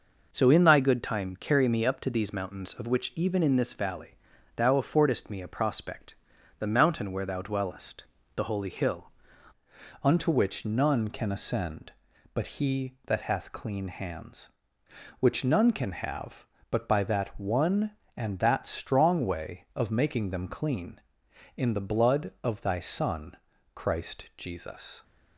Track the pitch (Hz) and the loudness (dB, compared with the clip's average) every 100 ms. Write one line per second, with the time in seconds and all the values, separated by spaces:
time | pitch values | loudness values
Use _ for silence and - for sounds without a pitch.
0 | _ _ _ - 127 160 175 147 131 120 | _ _ _ 4 6 8 8 8 6 2
1 | - 107 92 92 - 143 127 113 113 139 | 0 -4 -4 -8 0 2 4 4 2 0
2 | 131 117 104 101 95 98 95 - 117 123 | -2 0 -2 -4 -6 -6 -8 -8 -2 -2
3 | - - 180 180 156 131 120 - 98 87 | -2 -4 0 2 2 2 0 -2 -4 -4
4 | - _ _ - _ - 120 139 - 156 | -12 _ _ -20 _ 0 2 2 2 2
5 | 147 113 - 98 90 - 110 - - - | 2 0 -4 -10 -10 -2 -2 -2 -8 -12
6 | - - _ _ _ _ 107 113 160 156 | -16 -20 _ _ _ _ 0 4 4 2
7 | 101 95 95 92 - 104 95 - - - | -6 -4 -4 -6 -4 -2 -2 -6 -16 -18
8 | - _ _ - 107 104 98 - 135 87 | -20 _ _ -6 -2 -2 -4 -2 -2 -2
9 | - _ _ - - _ _ - - - | -12 _ _ -20 -20 _ _ -20 -20 0
10 | 135 170 - 139 98 - 107 113 147 135 | 2 4 4 2 2 0 -2 0 2 2
11 | 107 - 107 98 - 113 87 78 - _ | 0 -2 -4 -2 -2 -2 -2 -6 -14 _
12 | _ _ _ - - - 143 135 131 _ | _ _ _ -6 -6 -2 -2 -2 -4 _
13 | - 107 - 95 - - 113 101 95 - | -4 -2 0 -4 -4 -10 -6 -4 -6 -6
14 | 92 82 85 - - _ _ _ _ - | -8 -8 -12 -16 -18 _ _ _ _ -20
15 | - - 127 - 123 165 240 - 107 - | -20 0 2 2 2 4 4 2 -4 -4
16 | - 69 - - - _ _ 117 - 104 | -6 -6 -10 -14 -20 _ _ -4 2 2
17 | 101 101 98 - 101 120 165 202 214 _ | 2 0 -2 -6 -2 2 2 0 -2 _
18 | _ - 110 95 117 135 - - - 131 | _ -6 -4 2 2 2 -2 -8 0 4
19 | 160 175 107 80 80 90 _ - 107 110 | 4 4 0 -2 -4 -12 _ -4 0 2
20 | 147 120 101 90 90 - 151 110 82 - | 0 0 -2 -4 -6 -4 -4 -4 -6 -14
21 | _ _ _ - - - 123 101 98 107 | _ _ _ -20 -20 -2 0 0 -2 4
22 | 120 147 - _ 123 107 101 90 - - | 4 4 -2 _ -4 -2 -2 -2 -2 -2
23 | 143 80 78 - _ _ _ - - 82 | -2 -2 -8 -18 _ _ _ -6 -2 -2
24 | - - - - 87 85 - - - - | -4 -12 -16 -12 -10 -8 -10 -10 -12 -12
25 | _ _ _ | _ _ _